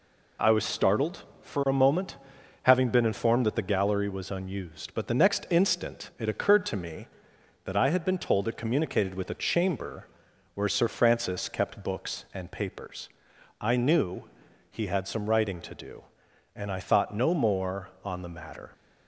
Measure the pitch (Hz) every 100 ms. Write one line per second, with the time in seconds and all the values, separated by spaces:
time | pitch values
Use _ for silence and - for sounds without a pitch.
0 | _ _ _ - 110 110 - - 104 107
1 | 156 180 - - - 147 139 135 135 160
2 | 190 - - - - - - 127 127 123
3 | 117 107 117 123 110 - 95 95 101 101
4 | 101 95 92 95 95 98 87 - - -
5 | - 120 170 - - 170 190 - 73 -
6 | - - 110 104 - 208 - 101 87 80
7 | - - - _ _ _ - 98 131 175
8 | 165 185 - 98 101 - 113 127 240 113
9 | 95 92 92 95 - 175 185 127 73 65
10 | - _ _ _ _ - 101 - 117 -
11 | 117 117 - 90 - - 101 - 95 92
12 | - - - 95 87 - 98 - - -
13 | - _ _ - - _ 110 123 123 170
14 | 92 101 - - - _ _ - 101 98
15 | 95 113 104 110 101 87 - 85 69 57
16 | - _ _ _ _ 113 104 92 - 104
17 | 101 104 135 180 113 95 92 98 92 -
18 | 101 90 90 82 80 62 52 - _ _